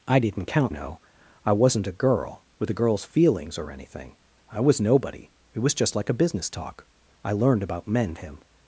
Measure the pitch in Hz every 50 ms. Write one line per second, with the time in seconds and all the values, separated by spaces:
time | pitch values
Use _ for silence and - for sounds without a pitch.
0 | _ - 127 135 117 104 92 101 90 - - 156 135 107 78 73 76 71 85 -
1 | _ _ _ _ _ _ _ _ _ 110 104 101 123 131 - 113 98 101 87 -
2 | - 131 123 87 65 - - - _ _ _ _ 110 101 107 - 117 117 107 101
3 | - - - 156 170 165 110 82 73 76 - - 76 73 71 67 65 - - 73
4 | 67 65 - _ _ _ _ _ _ _ - 104 120 147 139 - 104 107 127 139
5 | 104 78 - - - _ _ _ _ _ _ 113 117 131 - - 120 - - 107
6 | 104 - 120 113 165 170 - 95 - - - - 76 67 - - - _ _ _
7 | _ _ _ _ - 98 104 101 117 135 131 104 95 87 90 85 - 107 107 123
8 | 113 87 80 - - 80 71 - _ _ _ _ _